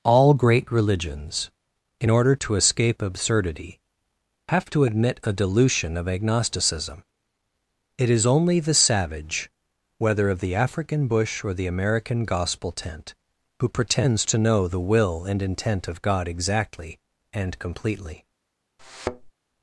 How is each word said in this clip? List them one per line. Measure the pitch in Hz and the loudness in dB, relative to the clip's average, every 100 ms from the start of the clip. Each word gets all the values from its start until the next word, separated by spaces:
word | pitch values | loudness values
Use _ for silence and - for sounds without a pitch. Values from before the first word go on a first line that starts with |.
All | 117 123 139 | 6 6 6
great | 139 120 120 - | 6 6 4 2
religions, | 117 104 95 80 73 76 - - _ _ _ _ _ | 0 2 0 -4 -10 -10 -10 -10 _ _ _ _ _
in | 110 | 2
order | 117 127 | 4 4
to | 139 - 101 | 2 0 0
escape | - - 117 - | 0 2 0 0
absurdity, | 101 92 - 113 92 76 87 - _ _ _ _ _ _ - | -6 -6 0 0 0 -6 -14 -18 _ _ _ _ _ _ -4
have | 170 - | -4 0
to | 156 131 | 0 2
admit | 110 120 - | 2 0 0
a | 113 | -4
dilution | 98 95 101 131 - 82 87 | -2 0 4 4 2 -4 -4
of | 87 | -4
agnosticism. | 92 110 113 110 - - 78 - 76 _ _ _ _ _ _ _ _ _ - | -2 0 0 -2 -2 -4 -4 -10 -14 _ _ _ _ _ _ _ _ _ -2
It | 120 | 2
is | 117 | 4
only | 120 143 175 175 | 4 4 2 0
the | 151 151 | 0 2
savage, | - 107 85 78 78 - - _ _ _ _ _ | 2 2 -2 -8 -8 -8 -10 _ _ _ _ _
whether | 110 107 101 | 0 2 2
of | 92 | 0
the | 95 | -2
African | 92 131 - 151 151 | 0 0 -2 -4 -2
bush | 131 113 110 - | 0 0 0 -4
or | 107 | -6
the | 92 92 | -4 -2
American | 90 98 110 - 117 | -2 0 -2 -2 -4
gospel | 110 90 87 - 90 | -2 -2 -2 -4 -8
tent, | - 90 80 - - _ _ _ _ | -8 -12 -12 -16 -20 _ _ _ _
who | 123 | -4
pretends | - 117 - 135 110 | -2 -2 2 2 2
to | - 117 | 0 2
know | 110 110 90 | 4 4 2
the | 92 | -2
will | 90 110 101 82 | 2 2 2 -2
and | 92 101 | -4 -2
intent | 95 90 117 98 - | -2 -4 -4 -4 -6
of | 87 | -6
God | 104 95 87 | -2 -2 -2
exactly | 85 90 107 107 - 80 - _ _ _ | -4 -2 -2 -2 -10 -16 -18 _ _ _
and | 107 92 - | -6 -6 -6
completely. | 90 82 113 95 87 80 _ _ _ _ _ _ - - - 123 - _ _ _ | -10 -4 -4 -4 -10 -16 _ _ _ _ _ _ -20 -10 -8 -10 -20 _ _ _